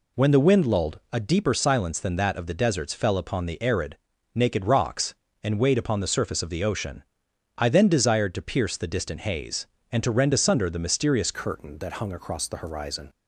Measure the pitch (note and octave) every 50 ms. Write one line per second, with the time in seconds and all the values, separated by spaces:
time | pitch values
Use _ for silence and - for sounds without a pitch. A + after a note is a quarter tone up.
0 | _ _ _ A#2+ C3 C#3+ C#3+ C3+ C3+ F3+ G3+ G3+ D#3+ A#2+ G#2+ F2+ D#2+ D#2 D2+ -
1 | _ _ - A#2+ G#2 - D#3+ G3+ G3+ D#3 A2+ - - D3 C3+ B2 F#2 E2 D#2+ -
2 | - F#2+ F2+ F2 G2 G2 F2+ - E2+ E2+ F2 E2 A#2+ A#2 G#2+ D#2 D2 - - -
3 | - A2+ G2+ F#2 F2 - - F#2 F2+ E2+ E2 - A2 B2+ A#2 F#2 D2+ C#2+ - _
4 | _ _ _ _ _ _ _ A2+ B2 B2 - G#2+ F#2+ G2+ C3+ B2+ F2 B1+ - -
5 | - - - _ _ _ _ _ - G#2 A2 G#2 A#2+ C#3 C3+ A#2 G#2 - A2 G2+
6 | F#2+ F#2+ - C#3 A#2 - - - - D#2+ E2+ D#2+ F#2+ G#2+ G2 - - D2+ C2 -
7 | - _ _ _ _ _ _ _ _ _ _ - A#2 A#2+ A#2+ F3+ A3 G3+ E3 C3+
8 | G#2+ A#2+ A2 A2 G#2 G2 - G#2 - - - C3+ A2 F2+ - - - E2 F2 F#2
9 | - - E2 C#2+ - G#2+ F#2 D2+ B1 A1+ - - - _ _ _ _ _ - A#2
10 | - B2+ G#2+ A#2 C#3 D3 C#3 A#2+ - - G3 C3+ F#2+ F2 E2 E2+ E2+ E2+ - -
11 | - D3 C#3+ A2 F#2 - - - - G2+ E2 - - D2+ D2 D2+ F#2 F2 - -
12 | A2+ G2+ F2+ E2 - - F2+ D#2+ - - G#2+ G2 - E2 D#2 D2+ D2 D2 D2 D#2
13 | D2+ C#2+ _ _ _